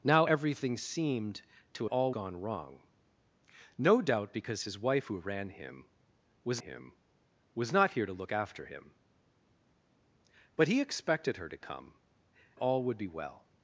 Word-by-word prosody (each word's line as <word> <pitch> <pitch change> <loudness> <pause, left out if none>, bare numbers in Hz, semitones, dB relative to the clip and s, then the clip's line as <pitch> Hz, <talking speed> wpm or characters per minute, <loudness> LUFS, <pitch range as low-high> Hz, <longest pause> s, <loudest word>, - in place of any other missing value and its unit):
Now 160 +4 +8
everything 150 -6 +2
seemed 120 -7 -2 0.3
to 115 - -4
all 130 +4 +2
gone 95 -6 -6
wrong, 85 -9 -8 0.9
no 200 - +7
doubt 105 - +1
because 110 -2 -4
his 100 -2 -7
wife 135 +5 +2
who 105 -4 -5
ran 100 +1 -6
him 65 -8 -15 0.5
was 120 0 -2
him 65 - -12 0.6
was 120 +6 -2
not 195 0 +7
here 105 - 0
to 95 - -7
look 95 +1 -8
after 105 -2 -3
him. - - -15 1.6
But 160 +1 +6
he 255 +7 +5
expected 160 - 0
her 85 -3 -9
to - - -12
come - - -13 0.6
all 130 0 +1
would 125 -3 -1
be 105 -2 -5
well. 80 -2 -11
115 Hz, 150 wpm, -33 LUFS, 100-140 Hz, 1.6 s, Now